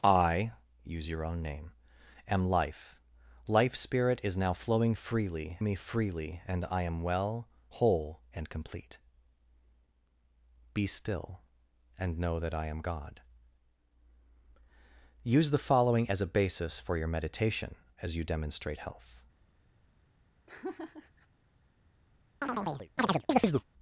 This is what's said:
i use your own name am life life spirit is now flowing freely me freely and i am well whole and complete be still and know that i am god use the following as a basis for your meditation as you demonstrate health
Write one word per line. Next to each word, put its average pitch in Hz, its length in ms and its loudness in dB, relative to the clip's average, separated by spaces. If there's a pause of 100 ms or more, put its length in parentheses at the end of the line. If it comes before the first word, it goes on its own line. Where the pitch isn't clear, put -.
i 92 500 4 (300)
use 80 240 -6
your 80 160 -4
own 85 200 -4
name 76 300 -8 (540)
am 92 220 2
life 82 480 -2 (500)
life 117 280 4
spirit 123 480 0
is 95 120 -2
now 92 160 2
flowing 113 440 2
freely 90 720 -4
me 104 120 0
freely 85 720 -4
and 90 200 -2
i 92 160 -2
am 85 180 -2
well 98 480 -2 (200)
whole 82 520 0 (140)
and 80 120 -6
complete - 520 -12 (1800)
be 101 120 2
still - 540 -6 (560)
and 87 220 -2
know 85 220 0
that 80 120 -2
i 78 140 -4
am 78 160 -6
god 82 400 -8 (2000)
use 143 260 4
the 139 80 2
following 123 540 4
as 98 100 0
a 95 60 2
basis 90 520 0
for 87 200 -2
your 80 80 -2
meditation 82 680 -2 (260)
as 82 120 -4
you 82 100 -2
demonstrate 78 560 -4
health - 440 -14 (4000)